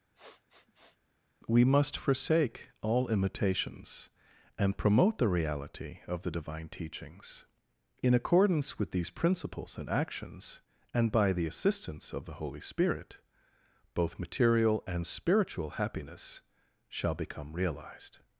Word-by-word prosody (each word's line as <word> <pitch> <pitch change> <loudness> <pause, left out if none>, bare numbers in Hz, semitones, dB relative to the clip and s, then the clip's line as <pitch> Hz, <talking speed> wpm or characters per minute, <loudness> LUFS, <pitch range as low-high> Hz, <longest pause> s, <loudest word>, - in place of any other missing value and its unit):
We 120 +2 +7
must 140 +2 +4
forsake 140 0 +2
all 120 +4 +1
imitations 95 -2 -1 0.5
and 100 0 +1
promote 180 - +5
the 120 - +4
reality 75 -6 -3
of 90 0 -4
the 90 - -2
divine 80 -1 -7
teachings. 80 -3 -8 0.6
In 125 -1 +5
accordance 165 +3 +4
with 105 - -2
these 90 -2 -1
principles 175 +2 -1
and - - -7
actions - - -3 0.3
and 115 -2 +3
by 100 -4 +4
the 85 -2 -1
assistance 195 - +1
of - - -6
the - - -10
Holy - - -7
Spirit, - - -1 0.7
both 85 -2 -1
material 115 -2 +3
and 85 -2 -3
spiritual 170 - +1
happiness - - -4 0.5
shall - - -1
become 75 +2 -8
realized. 80 -5 -5
105 Hz, 115 wpm, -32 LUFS, 85-130 Hz, 0.7 s, We